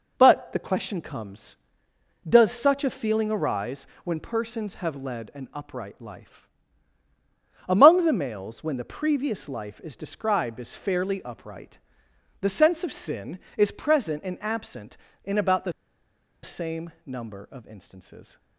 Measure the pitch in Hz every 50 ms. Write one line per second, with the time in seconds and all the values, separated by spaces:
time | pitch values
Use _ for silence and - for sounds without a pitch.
0 | _ _ _ _ 247 262 214 - - - - 175 - - 190 220 - - 208 175
1 | - - 139 120 107 98 98 - - - - _ _ _ _ _ _ _ _ _
2 | _ _ _ _ _ 160 180 233 226 196 - - - 285 277 277 - 262 - -
3 | - 214 214 220 220 214 214 190 156 131 110 101 101 117 139 - - - - -
4 | _ 175 170 156 - - - 226 226 226 - 233 214 202 - - 185 165 139 139
5 | 135 135 123 117 113 107 _ 143 131 - - 147 - - - 127 104 101 - _
6 | 117 110 92 101 107 - - - _ _ _ _ _ _ _ _ _ _ _ _
7 | _ _ _ _ _ _ _ _ _ _ _ _ - - 185 196 254 311 349 370
8 | 339 330 269 185 147 127 107 98 95 104 117 - - 156 143 120 117 - - -
9 | - 311 294 254 262 285 208 - - - 135 113 107 104 104 - - 160 - -
10 | 151 - - _ - 220 208 180 139 117 113 117 120 - - - - 202 185 180
11 | 190 196 196 190 - 123 117 - - 107 98 - 107 - - - _ _ _ _
12 | _ _ _ _ _ _ _ _ - 202 - - 311 330 339 - - 277 - -
13 | - 165 131 104 98 120 165 - - - - - 208 196 - - - 285 311 285
14 | 208 165 151 151 - 185 180 - - 214 226 226 - - - 117 104 117 - -
15 | - - _ _ _ 202 196 214 190 190 185 185 - 190 - _ _ _ _ _
16 | _ _ _ _ _ _ _ _ - - - - 170 165 165 165 165 170 - _
17 | _ 151 127 123 117 110 101 98 107 _ - 127 117 - 110 95 - - - 95
18 | - - 92 90 90 - - _ _ _ _